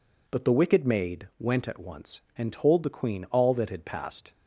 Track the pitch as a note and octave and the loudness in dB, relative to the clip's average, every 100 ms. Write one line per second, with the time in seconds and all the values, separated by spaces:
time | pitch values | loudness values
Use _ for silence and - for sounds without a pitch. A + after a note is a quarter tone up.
0 | _ _ _ B2+ - B2 F3 F#3 C3+ A2 | _ _ _ -2 2 4 4 4 4 0
1 | F2+ F2 F#2+ _ A#2 B2 - - F2+ D#2 | 0 -6 -14 _ -2 -2 -2 -10 -14 -14
2 | - - _ - A2+ - D3 F3 D3 - | -12 -14 _ -8 -6 2 4 4 0 -4
3 | B2 G2 F#2 B2+ B2+ B2 G#2+ F2 - E2 | -4 -4 -2 2 2 2 -2 -6 -10 -10
4 | C2+ - - _ | -8 -10 -14 _